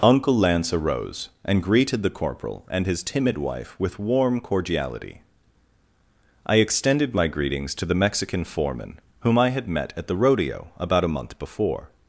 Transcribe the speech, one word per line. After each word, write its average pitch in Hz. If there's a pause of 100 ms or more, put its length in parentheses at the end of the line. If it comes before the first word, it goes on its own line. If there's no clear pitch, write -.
Uncle 135
Lance 87
arose 69 (160)
and 98
greeted 113
the 95
corporal 55
and 92
his 87
timid 127
wife 64
with 101
warm 123
cordiality. 69 (1200)
I -
extended 135
my 87
greetings 69
to -
the 87
Mexican 98
foreman, 65 (220)
whom 117
I 123
had 127
met 80
at 82
the 92
rodeo 98
about 90
a 82
month 64
before. - (180)